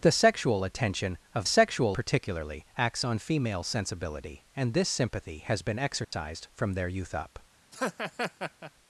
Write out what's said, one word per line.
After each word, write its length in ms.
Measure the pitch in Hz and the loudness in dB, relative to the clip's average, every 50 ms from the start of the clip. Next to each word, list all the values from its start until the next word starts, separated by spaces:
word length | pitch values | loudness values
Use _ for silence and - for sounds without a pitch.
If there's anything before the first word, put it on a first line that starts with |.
The 100 | - 170 | 6 6
sexual 520 | - - - 226 214 - - 147 110 95 95 | 6 8 6 6 6 6 2 2 2 2 0
attention 560 | 95 - - - 101 92 - 107 95 87 - - _ - | -2 -2 0 0 0 0 0 -2 -4 -4 -6 -12 _ -6
of 120 | 117 92 | -2 -2
sexual 520 | - - 226 226 - - - 135 104 | 4 6 6 6 6 4 2 2 2
particularly 760 | 92 92 - - - 135 - - 92 82 76 76 73 76 - - - | 2 0 0 0 0 0 0 -2 -4 -4 -4 -6 -8 -10 -12 -10 -2
acts 300 | - 123 117 - - - | 0 0 0 0 -2 -2
on 140 | 123 113 104 | -2 -2 -2
female 440 | - - 160 151 127 113 101 90 | 0 0 0 0 2 0 -2 -2
sensibility, 840 | 85 - - 117 95 - 107 85 90 82 76 71 - 85 71 - _ _ _ | -4 -2 -2 -2 -2 -4 -6 -6 -6 -6 -6 -8 -10 -10 -14 -14 _ _ _
and 160 | 139 131 120 | -2 -2 0
this 160 | 110 131 - - | 2 2 0 0
sympathy 520 | - - 127 110 - 104 - 92 80 76 | 0 0 0 0 0 -6 -6 -8 -12 -10
has 200 | - - 113 95 | -2 -2 -2 0
been 180 | - 113 110 117 | 0 -4 -2 -2
exercised 720 | 139 139 - - 113 - - 92 78 76 80 - - - _ | -2 -4 -2 -4 -6 -6 -6 -6 -6 -6 -10 -12 -14 -16 _
from 180 | - - 101 | -4 -2 -2
their 160 | 95 95 90 90 | 0 0 -2 -2
youth 260 | 90 95 90 - - | -2 -4 -6 -4 -6
up. 260 | 78 73 - _ - - - _ _ _ _ - - 262 277 - - 226 180 - - 240 180 - _ 190 151 _ _ 170 147 _ _ _ | -6 -6 -8 _ -20 -20 -20 _ _ _ _ -6 -4 -4 -4 -2 -6 -8 -8 -4 -6 -6 -6 -4 _ -10 -10 _ _ -18 -18 _ _ _